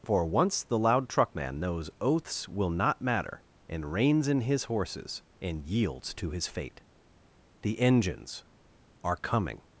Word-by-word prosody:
For 85 Hz, -, +2 dB
once 180 Hz, -, +3 dB
the 115 Hz, -, 0 dB
loud 120 Hz, +3 st, +4 dB
truckman 65 Hz, +2 st, 0 dB
knows 85 Hz, -2 st, -3 dB
oaths 150 Hz, -, 0 dB
will 95 Hz, 0 st, -1 dB
not 85 Hz, -, +1 dB
matter -, -, -1 dB, 0.3 s
And 80 Hz, -2 st, -6 dB
reins 140 Hz, +8 st, +4 dB
in 140 Hz, -2 st, +3 dB
his 135 Hz, +3 st, +1 dB
horses 110 Hz, -6 st, -4 dB, 0.2 s
and 80 Hz, -6 st, -6 dB
yields 95 Hz, -, -1 dB
to -, -, -5 dB
his 90 Hz, -3 st, -2 dB
fate. -, -, -9 dB, 0.8 s
The 110 Hz, +2 st, -2 dB
engines 125 Hz, -7 st, +3 dB, 0.6 s
are -, -, +1 dB
coming! -, -, -2 dB
105 Hz, 145 wpm, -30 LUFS, 85-125 Hz, 0.8 s, loud